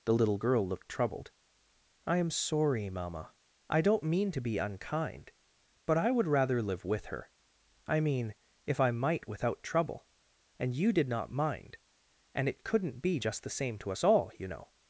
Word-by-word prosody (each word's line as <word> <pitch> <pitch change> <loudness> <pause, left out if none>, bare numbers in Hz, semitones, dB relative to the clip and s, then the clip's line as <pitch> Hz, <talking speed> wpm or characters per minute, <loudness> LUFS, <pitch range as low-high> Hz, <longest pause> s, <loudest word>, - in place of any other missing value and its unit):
The 115 - +4
little 110 -3 +3
girl 115 0 +3
looked 95 0 -6
troubled. - - -3 0.7
'I 170 - +3
am 170 -2 +1
sorry, 145 -10 +1
mamma; 90 -4 -8 0.3
I 155 - +4
don't 205 -1 +4
mean 190 +5 +2
to 140 -6 -4
be 115 -4 -2
unkind; 105 +12 -4 0.5
but 160 -1 +3
I 195 +8 +4
would 235 -9 +3
rather 130 -4 +3
live 95 -3 -4
with 105 +3 -2
her; - - -9 0.5
I 155 - +2
mean, 130 -8 0 0.3
if 145 -2 -1
I 130 -2 +5
might 140 +7 0
without 115 +2 -2
trouble, 165 -1 -1 0.5
and 125 0 -1
you 195 - +3
did 160 -9 +3
not 115 -2 -3
mind, 150 - -3 0.5
and - - 0
it - - -3
couldn't 175 - -1
be 180 -2 +1
just 110 -6 -2
the - - -7
same 125 -6 -3
to 100 - -7
us 95 - -5
all, - - +6
you - - -7
know.' - - -11
130 Hz, 185 wpm, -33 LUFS, 110-160 Hz, 0.7 s, all